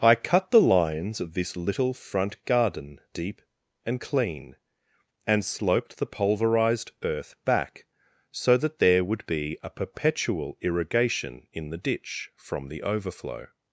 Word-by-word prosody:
I 115 0 +10
cut 180 +11 +2
the 230 - +9
lines 90 - +2
of 85 -2 -6
this 90 -1 -2
little 100 +9 0
front 100 -4 -4
garden 105 - +1
deep 90 +5 -6 0.4
and 120 +2 -2
clean, 110 - -2 0.7
and 105 -1 +4
sloped - - 0
the - - -2
pulverized 115 +3 +2
earth - - -4
back - - 0 0.5
so 125 0 +4
that 155 +4 -3
there 90 0 +6
would 105 +4 -3
be 75 -1 -2
a - - -8
perpetual - - -2
irrigation 85 - 0
in 80 -2 -7
the 85 - -6
ditch - - -4
from 70 0 -7
the 75 0 -8
overflow. 100 -3 -5
100 Hz, 140 wpm, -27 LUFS, 85-115 Hz, 0.7 s, I